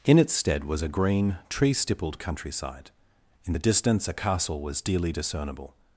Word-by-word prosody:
In 145 +3 +9
its 160 - +6
stead 75 -6 +1
was 75 +1 -3
a 80 - -2
green, 100 +4 +1
tree 140 -1 +3
stippled 95 - -1
countryside. - - -7 0.6
In 85 - -3
the 85 - -1
distance, 110 -1 +3
a - - -4
castle 85 -6 -1
was 75 0 -4
dearly 85 -2 -1
discernible. 75 -4 -6
90 Hz, 170 wpm, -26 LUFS, 75-105 Hz, 0.6 s, In